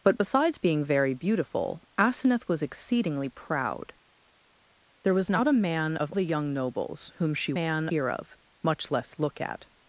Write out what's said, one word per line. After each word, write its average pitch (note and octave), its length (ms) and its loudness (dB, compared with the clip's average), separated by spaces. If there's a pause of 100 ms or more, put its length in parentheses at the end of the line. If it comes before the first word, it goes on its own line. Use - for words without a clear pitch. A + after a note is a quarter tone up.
But G3 140 6
besides C#4+ 400 2
being D3+ 260 2
very C#3 300 2
beautiful, D#3+ 680 -2 (180)
Aseneth B3 480 2
was D#3+ 160 0
exceedingly D3 680 -2
proud. B2+ 640 -4 (1080)
There F#3+ 100 2
was F#3 160 2
not A3 180 2
a C#4 140 4
man D#3+ 360 0
of D3 180 -4
the F#3+ 140 0
young D3+ 260 -2
nobles B2+ 680 -4
whom D#3 160 0
she C#3+ 200 -2
man D#3+ 360 -2
hear C#3 220 0
of, - 260 -8 (260)
much D#3 300 -2
less - 260 -2
look D3+ 220 -2
at. - 300 -8 (180)